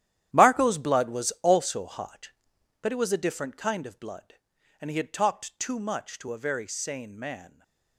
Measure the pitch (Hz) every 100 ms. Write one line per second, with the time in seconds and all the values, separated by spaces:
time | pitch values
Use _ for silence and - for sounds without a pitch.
0 | _ _ _ 143 233 254 254 170 147 131
1 | 117 120 117 - 170 180 - 113 90 -
2 | 98 - - _ _ _ _ _ 220 247
3 | 214 190 170 - 135 - 214 208 127 104
4 | 110 92 _ - _ _ _ _ 147 156
5 | 156 - 208 - - _ - 247 208 160
6 | - - - 117 143 135 104 - - 135
7 | 113 101 135 110 87 _ _ _ _